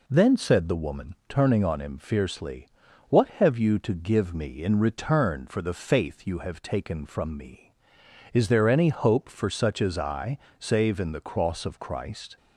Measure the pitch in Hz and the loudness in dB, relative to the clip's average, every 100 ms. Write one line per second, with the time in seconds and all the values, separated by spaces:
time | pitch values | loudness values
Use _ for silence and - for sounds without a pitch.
0 | _ 135 233 262 - 113 82 85 76 69 | _ 6 6 4 4 2 4 -4 -4 -8
1 | 64 - _ 139 135 113 92 76 71 69 | -12 -18 _ 2 4 4 2 -2 -6 -12
2 | - 110 92 - 73 65 - _ _ _ | -4 -2 -2 -4 -10 -12 -18 _ _ _
3 | _ 170 269 - 180 117 110 104 - 87 | _ 4 4 2 2 4 2 2 -2 -6
4 | 85 110 90 85 71 - 87 104 110 - | 0 0 0 -6 -8 -6 0 2 2 -2
5 | - 156 110 71 65 104 85 87 - 135 | -2 0 0 -4 -8 -6 -6 -8 0 0
6 | 80 - - 87 90 82 - 104 - 80 | 0 -8 -8 -6 -8 -12 -6 -6 -4 -10
7 | 73 - 80 73 65 - _ _ _ _ | -8 -8 -8 -8 -14 -20 _ _ _ _
8 | - - - 123 110 117 107 139 170 - | -20 -20 -2 0 4 4 4 4 2 2
9 | 117 117 - - 101 - 110 - 98 82 | 2 2 -2 -6 -6 -2 -2 0 -2 -2
10 | 73 71 95 - - _ - 110 110 98 | -6 -6 -6 -8 -12 _ -2 0 0 0
11 | 87 78 - - 85 85 95 - - 67 | -4 -6 -8 -2 -2 -2 -10 -10 -10 -10
12 | 67 - - - _ | -8 -14 -16 -20 _